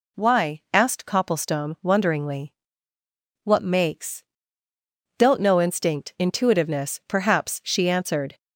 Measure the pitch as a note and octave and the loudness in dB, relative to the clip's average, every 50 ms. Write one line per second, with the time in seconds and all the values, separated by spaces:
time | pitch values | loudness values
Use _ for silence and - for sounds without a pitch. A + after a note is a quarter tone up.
0 | _ _ _ - G#3 A#3 B3+ A#3 E3+ D3 D3+ - _ _ - F#3+ A#3 C4 - - | _ _ _ -2 0 2 2 2 0 -2 -6 -10 _ _ 2 2 4 2 -2 -8
1 | - - - F#3+ F#3 - E3+ D3+ - - D#3+ D3+ D3 D3+ E3 _ - F3+ F#3+ G#3+ | -8 -2 0 0 0 0 -4 -4 -2 -4 -2 -2 -2 -6 -8 _ 0 2 2 2
2 | G3 F3 D#3+ D3 D3 D3 C#3 C#3 C#3+ D3+ _ _ _ _ _ _ _ _ _ _ | 2 2 0 0 -2 -4 -6 -8 -8 -12 _ _ _ _ _ _ _ _ _ _
3 | _ _ _ _ _ _ _ _ _ G#3 G#3 G#3 - F#3 F3+ F#3 F3+ D#3+ - _ | _ _ _ _ _ _ _ _ _ 0 0 2 2 0 0 0 0 0 -4 _
4 | - - - - _ _ _ _ _ _ _ _ _ _ _ _ _ _ _ _ | -12 -12 -12 -14 _ _ _ _ _ _ _ _ _ _ _ _ _ _ _ _
5 | _ _ _ _ A#3 C4 C#4 - F#3+ G3+ F#3+ F3 F3 F3 - - - E3+ D3+ C#3+ | _ _ _ _ 4 4 4 2 2 2 4 4 2 0 -2 -2 -2 -2 -2 -2
6 | - - _ - F3+ F3+ - - B3 B3 G#3+ F3 D#3 E3 D3+ C#3+ C#3+ - - - | -8 -12 _ -4 -2 -2 -2 0 2 2 2 2 0 0 -4 -4 -4 -6 -10 -12
7 | _ - - G3 F#3 A3 G3 D#3 - - - - _ - - - F3+ F3 F3+ F3+ | _ -4 -4 -2 0 0 0 0 -2 -6 -10 -10 _ -4 -2 0 0 0 0 -2
8 | F3+ - E3+ D3 C#3 C#3+ - _ _ _ _ | -2 -2 -4 -4 -4 -6 -10 _ _ _ _